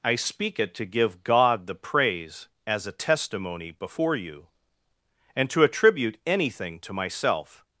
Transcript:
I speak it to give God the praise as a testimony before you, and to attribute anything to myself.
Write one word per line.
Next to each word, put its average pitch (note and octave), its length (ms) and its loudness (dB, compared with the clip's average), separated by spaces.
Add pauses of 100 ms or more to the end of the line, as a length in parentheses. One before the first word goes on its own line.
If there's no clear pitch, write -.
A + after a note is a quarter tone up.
I A#2+ 120 2
speak - 440 -6
it G#2 160 -2
to A2 100 -6
give G2 380 0
God A#2 440 4
the F#2 80 -8
praise F2+ 720 -2 (180)
as G#2+ 220 -2
a G2 40 -8
testimony F2+ 800 -2
before D#3+ 440 -4
you, D#2+ 320 -12 (880)
and C3 140 0
to D#3+ 140 4
attribute C#3+ 640 4
anything A#2 540 -2
to - 140 -12
myself. F#2+ 720 -4 (160)